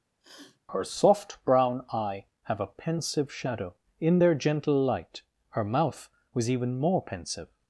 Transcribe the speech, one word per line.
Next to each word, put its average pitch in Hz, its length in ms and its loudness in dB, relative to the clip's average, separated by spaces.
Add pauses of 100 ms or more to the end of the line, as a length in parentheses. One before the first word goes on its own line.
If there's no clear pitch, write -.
(720)
Her 95 120 -2
soft - 600 2
brown 127 480 2
eye 101 340 -4 (180)
have 101 160 -4
a 98 80 -2
pensive 160 640 -4
shadow 107 440 -6 (240)
in 170 200 4
their 175 160 6
gentle 147 500 2
light; 104 380 -4 (280)
her 113 140 -2
mouth 127 460 -2 (240)
was 117 160 0
even 123 280 -2
more 160 240 2
pensive. 85 460 -10 (220)